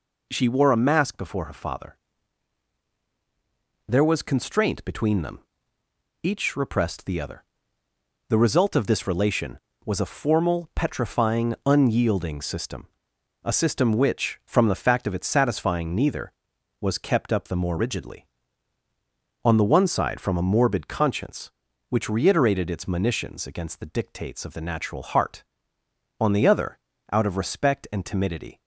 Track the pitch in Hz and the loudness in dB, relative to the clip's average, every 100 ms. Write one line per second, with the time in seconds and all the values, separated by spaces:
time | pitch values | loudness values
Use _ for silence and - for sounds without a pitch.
0 | _ _ _ - 123 131 143 113 131 156 | _ _ _ -2 0 4 4 4 4 2
1 | 143 - 92 95 78 73 - 65 - _ | 0 -6 -6 -6 -6 -8 -8 -8 -10 _
2 | _ _ _ _ _ _ _ _ _ _ | _ _ _ _ _ _ _ _ _ _
3 | _ _ _ _ _ _ _ _ - 123 | _ _ _ _ _ _ _ _ -2 2
4 | 156 165 - 131 - - 208 85 - - | 2 0 0 -2 0 0 0 -2 -8 -2
5 | 107 101 71 50 _ _ _ _ _ _ | 0 0 -2 -10 _ _ _ _ _ _
6 | _ _ 180 208 - - 139 107 85 - | _ _ -6 -4 -6 -4 -2 0 -2 -4
7 | - 85 71 - _ _ _ _ _ _ | -6 -6 -6 -12 _ _ _ _ _ _
8 | _ _ _ 110 113 135 196 135 104 110 | _ _ _ 2 4 4 2 0 2 0
9 | - 87 104 - 67 58 _ _ - 95 | 0 0 0 -2 -8 -12 _ _ -6 -4
10 | 98 - 143 160 170 175 165 - 170 - | -4 -4 0 2 2 -2 -4 -4 -2 -2
11 | 120 - 110 113 117 117 135 147 131 113 | -4 0 2 2 0 -2 2 4 4 4
12 | 117 98 82 73 - 85 - 62 - _ | 2 2 -2 -6 -6 -8 -8 -12 -14 _
13 | _ _ _ _ - - 160 - 120 110 | _ _ _ _ -4 0 -2 2 2 4
14 | 135 - - - _ 135 113 92 - 123 | 2 0 -6 -8 _ 2 4 2 2 0
15 | 107 90 - 147 131 113 101 87 82 90 | 0 -4 -2 0 0 0 -2 -2 -2 0
16 | 143 78 50 _ _ _ _ _ 101 - | 0 0 -10 _ _ _ _ _ -4 -4
17 | - 123 - 107 - 90 87 85 123 95 | -2 -2 0 -4 -2 -2 -2 -2 -2 -4
18 | 60 50 _ _ _ _ _ _ _ _ | -8 -16 _ _ _ _ _ _ _ _
19 | _ _ _ _ 113 110 104 160 190 - | _ _ _ _ 4 4 6 4 4 0
20 | 69 50 - 87 90 107 120 95 - - | -2 -2 -2 0 2 2 2 0 -6 0
21 | 151 - - - - _ _ _ _ 123 | 0 0 -12 -14 -18 _ _ _ _ -4
22 | - 110 165 175 120 92 85 82 - 87 | -2 2 4 4 4 2 -2 -4 -2 0
23 | 107 - - - 69 80 82 - 78 120 | 0 -2 -8 -10 -10 -8 -10 -10 -8 -8
24 | - - 76 - 80 80 82 80 - 71 | -8 -10 -10 -10 -12 -8 -6 -6 -8 -10
25 | - 131 - - _ _ _ _ _ _ | -2 -2 -2 -8 _ _ _ _ _ _
26 | _ _ 110 101 151 214 - - _ _ | _ _ 0 4 4 4 0 -8 _ _
27 | _ 107 104 92 92 - 143 139 - 104 | _ 0 0 -2 -6 -2 0 0 -6 -6
28 | - 98 95 82 - - | -4 -2 -2 -4 -12 -16